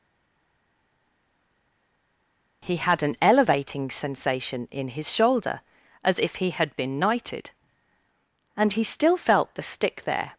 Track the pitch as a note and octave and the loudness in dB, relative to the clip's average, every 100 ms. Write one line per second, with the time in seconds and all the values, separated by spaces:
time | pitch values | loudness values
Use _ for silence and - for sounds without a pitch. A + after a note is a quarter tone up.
0 | _ _ _ _ _ _ _ _ _ _ | _ _ _ _ _ _ _ _ _ _
1 | _ _ _ _ _ _ _ _ _ _ | _ _ _ _ _ _ _ _ _ _
2 | _ _ _ _ _ _ - F3 - E3+ | _ _ _ _ _ _ -6 -2 0 2
3 | D3 - F3+ C4 G#3+ C#3+ C#3 C#3 C3+ - | 0 2 4 6 4 2 -2 -6 -6 -4
4 | D3 C#3 C#3+ C3 - B2+ A#2+ C#3 C3 B2+ | -6 -4 -2 -2 -4 -6 -6 -8 -6 -6
5 | D3+ - A3+ B3+ - - _ _ _ _ | -4 2 2 2 -2 -8 _ _ _ _
6 | - F3+ E3+ - F#3 D#3+ D3+ - C3 C#3 | -2 0 -2 -2 -4 0 -2 -2 -4 0
7 | F#3+ A#3+ - - - _ _ _ _ _ | 0 0 -4 -8 -12 _ _ _ _ _
8 | _ _ _ _ _ - G#3+ A3 A3 - | _ _ _ _ _ -2 0 2 0 4
9 | D#4 F4+ - F#3+ - - - - G3+ - | 2 4 4 2 2 -4 -4 -2 -2 -2
10 | - C#3 D3 | -4 -4 -4